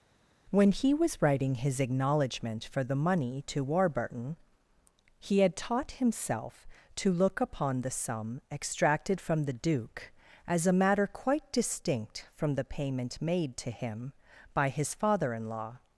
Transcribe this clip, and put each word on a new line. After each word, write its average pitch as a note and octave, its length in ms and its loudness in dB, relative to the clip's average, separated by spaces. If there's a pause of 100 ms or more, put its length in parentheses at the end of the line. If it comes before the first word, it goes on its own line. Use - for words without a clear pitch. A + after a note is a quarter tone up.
(500)
When G3+ 200 8
he C4+ 240 2
was D#4+ 260 0
writing C3+ 360 2
his C3 220 -2
acknowledgement C3 920 0
for C3+ 100 -2
the B2+ 120 -2
money C#3 540 0
to C#3+ 140 -2
Warburton C3+ 760 -2 (800)
he G3 220 0
had F#3+ 140 4
taught - 460 -6
himself B2+ 680 -2 (280)
to F#3+ 180 0
look F#3+ 260 2
upon C3+ 440 -2
the B2+ 80 -4
sum A2+ 500 -6 (100)
extracted D3+ 680 0
from D#3 220 0
the C#3 100 -2
Duke B2 580 -2 (360)
as E3+ 200 0
a F#3 60 6
matter G3 340 4
quite - 460 -2
distinct - 720 -2 (100)
from D3 200 0
the C3 100 -2
payment C3 560 -4
made D#3+ 380 -2
to - 120 -6
him A#2 420 -8 (420)
by C#3 160 2
his - 240 -4
father F3 400 0
in A2+ 160 -6
law. A2+ 300 -10 (160)